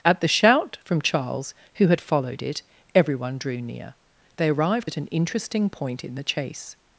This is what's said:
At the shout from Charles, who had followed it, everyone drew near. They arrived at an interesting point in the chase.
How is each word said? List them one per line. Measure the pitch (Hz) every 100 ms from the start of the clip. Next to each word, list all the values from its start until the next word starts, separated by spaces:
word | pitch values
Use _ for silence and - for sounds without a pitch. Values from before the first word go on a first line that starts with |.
At | 165 180
the | 160
shout | - 214 269 - -
from | - 165
Charles, | - 156 127 127 135 - -
who | - 190
had | 175
followed | - 147 127 120
it, | - 147 _ _ _
everyone | 190 156 131 127 131
drew | 139 123
near. | 120 120 - - _ _ _ -
They | 160
arrived | 143 165 233 226
at | 151
an | -
interesting | 160 165 233 - 214 202
point | - 135 127
in | -
the | 127
chase. | 143 - 135 - - - _